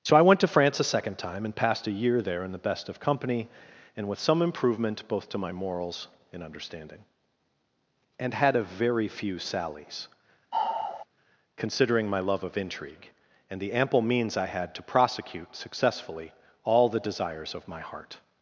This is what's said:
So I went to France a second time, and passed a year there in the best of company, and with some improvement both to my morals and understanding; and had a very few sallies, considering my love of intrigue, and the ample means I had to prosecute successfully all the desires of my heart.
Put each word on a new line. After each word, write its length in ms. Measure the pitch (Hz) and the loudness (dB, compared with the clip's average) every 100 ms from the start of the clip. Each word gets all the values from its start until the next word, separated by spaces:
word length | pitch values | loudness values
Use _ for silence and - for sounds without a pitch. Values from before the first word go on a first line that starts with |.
So 120 | - | 8
I 80 | 151 | 8
went 160 | 175 190 | 10 8
to 80 | 180 | 6
France 320 | 156 143 139 | 6 6 4
a 60 | |
second 340 | 143 113 107 95 | 0 0 -2 -6
time, 260 | 90 92 | -8 -4
and 100 | 107 | -6
passed 320 | - 113 110 110 | 0 0 0 -2
a 40 | |
year 300 | 101 120 120 | 0 2 2
there 220 | 95 87 | 0 -4
in 80 | 92 | -6
the 60 | 92 | -4
best 320 | 104 92 - | -4 -4 -8
of 100 | 90 | -4
company, 500 | - 143 127 120 110 - - - - | -2 -2 -2 -4 -6 -14 -20 -20 -16
and 120 | - 101 | -8 -6
with 120 | 101 | 0
some 220 | - 165 | 2 2
improvement 680 | 170 - 127 110 113 107 - | 2 2 0 2 -2 -4 -4
both 220 | 104 - | -4 -4
to 80 | 101 | -6
my 140 | 90 | -6
morals 560 | 90 95 90 87 - - _ _ | -6 -6 -4 -6 -8 -14 _ _
and 100 | 90 | -14
understanding; 640 | 82 76 - 85 78 82 104 _ _ _ _ _ _ _ _ _ _ - | -14 -14 -14 -14 -14 -20 -20 _ _ _ _ _ _ _ _ _ _ -8
and 140 | 127 | -6
had 220 | 127 143 | 2 2
a 80 | 127 | 2
very 440 | 95 92 117 117 104 | -2 0 2 2 -2
few 300 | - 104 87 | -4 -6 -4
sallies, 720 | - 95 82 73 76 - - _ _ _ _ - - - - - - _ _ _ _ - | -4 -4 -4 -8 -14 -14 -16 _ _ _ _ -2 -2 -2 -6 -8 -16 _ _ _ _ -8
considering 520 | 113 - 127 117 107 | -6 0 2 2 0
my 120 | 98 | -2
love 220 | 95 98 | 0 -2
of 140 | 92 101 | -2 -6
intrigue, 540 | 95 - 71 - - _ _ _ _ | -6 -8 -12 -16 -20 _ _ _ _
and 100 | 95 | -8
the 120 | 98 | -4
ample 280 | 120 135 131 | 0 4 4
means 340 | 113 123 110 | 4 2 2
I 120 | 101 92 | -2 -2
had 280 | 95 87 | -4 -6
to 80 | - | -8
prosecute 720 | - 131 127 - - 87 87 | 0 4 4 2 -10 -14 -14
successfully 800 | - - - 127 - - 80 82 _ _ _ | -14 -14 0 0 0 -10 -12 -12 _ _ _
all 240 | - 117 120 | 2 6 6
the 120 | 110 | 2
desires 540 | 104 95 87 80 78 | -4 -4 -4 -4 -10
of 140 | 87 - | -10 -12
my 120 | 82 | -12
heart. 400 | 80 73 - - _ _ | -12 -14 -16 -20 _ _